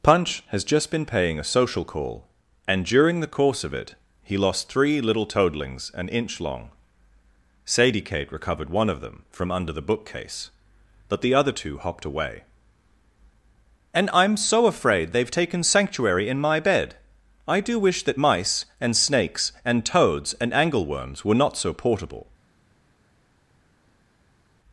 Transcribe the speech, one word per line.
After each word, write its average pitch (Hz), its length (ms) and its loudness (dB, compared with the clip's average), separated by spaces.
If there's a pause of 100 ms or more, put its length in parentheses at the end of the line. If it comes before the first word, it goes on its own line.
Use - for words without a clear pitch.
Punch 165 440 4
has 98 160 -4
just - 260 0
been 156 160 -4
paying 87 320 0
a 76 60 -6
social 117 420 0
call, 60 420 -8 (400)
and 95 200 0
during 156 320 4
the 156 80 -4
course 139 360 0
of 69 100 -8
it 64 200 -10 (300)
he 98 120 -6
lost 98 320 0
three 143 320 0
little 110 280 0
toadlings 73 680 -2
an 90 160 -8
inch 117 320 -6
long. 64 280 -8 (960)
Sadie 120 360 2
Kate 73 300 -6
recovered 78 400 -6
one 107 180 2
of 73 120 -4
them - 280 -16
from 90 220 -6
under 90 200 -4
the 80 100 -8
bookcase, - 680 -6 (580)
but 101 140 -4
the 123 140 2
other 143 160 2
two 73 260 -10
hopped - 260 -8
away; 71 420 -8 (1500)
and 185 180 2
I'm 196 260 4
so 226 280 4
afraid 95 480 2
they've 120 160 2
taken 175 320 -2
sanctuary 110 680 2
in 131 120 -2
my 156 200 2
bed! 160 360 0 (520)
I 175 120 2
do 233 180 -2
wish 190 280 2
that 131 140 0
mice 123 500 2 (140)
and 120 160 0
snakes - 540 0 (140)
and 120 200 2
toads 95 500 2
and 120 180 -2
angleworms 76 720 -2
were 104 100 4
not 135 220 2
so 87 160 -4
portable. 87 560 -4 (2500)